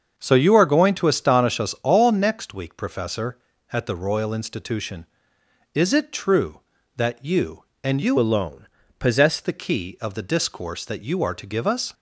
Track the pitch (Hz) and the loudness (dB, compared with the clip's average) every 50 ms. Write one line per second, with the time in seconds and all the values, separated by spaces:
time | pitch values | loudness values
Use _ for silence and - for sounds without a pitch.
0 | _ _ _ _ - - 135 127 139 185 220 220 190 143 147 156 180 196 190 - | _ _ _ _ 2 4 4 6 6 6 6 6 6 6 4 4 4 4 2 2
1 | - 156 139 - _ 147 127 123 123 117 - - 110 98 - - - 131 165 208 | 0 0 0 2 _ 4 4 4 4 2 0 -2 -4 -6 -6 -6 0 2 4 4
2 | 240 240 220 196 196 214 220 220 - - - 98 87 85 _ - 107 - - 98 | 4 4 2 2 0 -2 -2 -4 -14 -12 -10 -10 -10 -10 _ -10 -10 -8 -6 -8
3 | 87 87 - - 110 123 123 _ _ _ _ _ _ _ - 120 - - 98 85 | -8 -6 -6 -6 -6 -6 -8 _ _ _ _ _ _ _ -6 -6 -4 -4 -8 -6
4 | 92 98 104 107 110 107 110 110 110 - - 107 - - 117 107 - - 101 85 | -2 -2 -2 -2 -2 -2 -4 -6 -6 -8 -12 -12 -6 -6 -6 -6 -6 -8 -12 -14
5 | 82 _ _ _ _ _ _ _ _ _ _ _ _ _ _ 143 170 185 254 302 | -14 _ _ _ _ _ _ _ _ _ _ _ _ _ _ 0 0 2 2 0
6 | 294 _ - - - 196 196 165 101 78 73 - _ _ _ _ _ _ _ - | 0 _ -12 -6 0 2 2 2 2 -2 -8 -16 _ _ _ _ _ _ _ -2
7 | 117 120 120 _ 131 147 185 180 110 80 82 - _ _ _ _ - 135 135 139 | -2 -2 -2 _ -6 -2 0 0 0 -2 -6 -16 _ _ _ _ -4 -2 -2 0
8 | 156 233 269 269 117 110 113 104 92 78 - - - _ _ _ _ _ _ _ | 0 0 2 2 2 2 2 0 0 -4 -8 -16 -20 _ _ _ _ _ _ _
9 | - 127 113 127 139 - - - _ - - - - - 170 107 87 92 - _ | 0 0 4 4 4 4 4 -2 _ -6 -6 -6 -4 -4 -4 -4 -4 -8 -10 _
10 | - 107 95 110 95 98 165 165 - - - - 92 85 85 - - - 110 90 | -10 -8 -6 -8 -6 -2 -2 -2 -2 -4 -6 -8 -8 -8 -8 -8 -8 -8 -10 -8
11 | 95 123 175 190 143 90 92 - - 98 107 110 123 190 240 247 - - - _ | -6 -6 -4 -2 -2 -4 -4 -6 -10 -6 -6 -2 -2 -2 -2 -2 -6 -10 -10 _